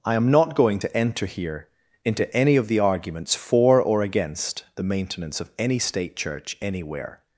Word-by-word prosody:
I 115 - 0
am 115 +3 +3
not 160 +2 +5
going 105 -8 +4
to 100 - -4
enter 115 -2 0
here 85 -5 -8 0.4
into 110 -2 -1
any 140 +4 +5
of 125 -5 +2
the 110 -1 +2
arguments 85 -4 0
for 125 +1 +5
or 105 -1 +1
against 95 -6 -3
the - - -5
maintenance 95 -5 -4
of 85 +1 -11
any 125 +3 0
State 90 -6 -2
Church - - -6
anywhere. 85 -7 -7
100 Hz, 180 wpm, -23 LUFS, 90-120 Hz, 0.4 s, not